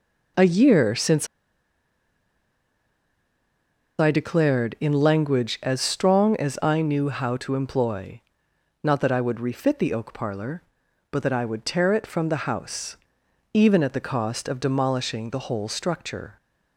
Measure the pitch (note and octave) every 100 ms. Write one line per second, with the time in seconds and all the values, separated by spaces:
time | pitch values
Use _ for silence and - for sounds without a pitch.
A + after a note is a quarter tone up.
0 | _ _ _ - F#3+ F3 C#4 F3+ A2 A#2+
1 | - D#3 - _ _ _ _ _ _ _
2 | _ _ _ _ _ _ _ _ _ _
3 | _ _ _ _ _ _ _ _ _ -
4 | D#3 D3+ - E3+ D3+ C3 A#2 - D#3 C#3+
5 | D3+ D#3 D3 C3 A2+ - C3 C3 - -
6 | F#3+ F#3+ G#3+ A3 C#3+ - D#3 D#3 D#3 C#3+
7 | C#3+ B2 B2+ B2+ - C3+ C3+ C3+ A#2 G2
8 | F#2+ A#2 _ _ _ _ _ _ D3+ C#3+
9 | C3+ B2+ A#2+ A#2 B2 A#2+ C#4 D4 E3 A2+
10 | - - A2 G2 A2+ F3 _ _ _ _
11 | _ C#3+ C#3+ B2+ A#2+ A2 - - F3+ G#3+
12 | - F3 D#3+ D3+ - G#2+ - - - -
13 | _ _ _ _ _ G#3+ G#3+ G3 C3+ C3
14 | - B2+ A2 A#2 - B2+ C3+ C3+ C3 B2+
15 | - A2+ A2+ C3 - A#2 G#2 - F#3 D#3+
16 | - G2 G#2+ - _ _ _